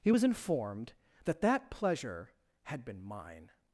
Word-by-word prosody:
He 210 - +6
was 240 +2 +8
informed 125 - +1 0.3
that 165 +1 -1
that 265 +5 +4
pleasure 160 - -2 0.3
had 145 -4 -8
been 100 -6 -11
mine. 85 -6 -13
145 Hz, 145 wpm, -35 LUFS, -, 0.3 s, was